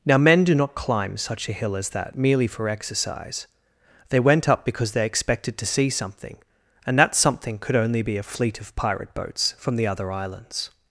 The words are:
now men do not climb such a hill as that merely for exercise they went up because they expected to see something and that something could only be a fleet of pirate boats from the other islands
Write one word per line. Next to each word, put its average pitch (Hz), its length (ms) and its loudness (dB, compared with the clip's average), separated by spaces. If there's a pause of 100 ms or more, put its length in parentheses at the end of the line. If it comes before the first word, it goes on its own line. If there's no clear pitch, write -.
now 139 140 6
men 160 260 8
do 175 120 4
not 143 180 0
climb 101 440 -2
such - 300 -6
a 110 60 -6
hill 101 220 -4
as 98 140 -4
that - 280 -8
merely 131 300 4
for 110 200 -4
exercise - 800 -6 (640)
they 131 100 4
went 143 300 6
up 127 160 2
because 117 280 -2
they 110 120 2
expected - 540 -2
to 110 60 -8
see 139 240 0
something 107 480 -8 (480)
and 127 120 0
that 151 160 4
something 120 460 0
could - 160 -2
only 117 260 2
be 107 160 -2
a 101 60 -6
fleet - 360 -4
of - 160 -16
pirate - 380 -4
boats - 440 -4
from - 180 -2
the 113 120 0
other 95 240 -4
islands 95 600 -8 (180)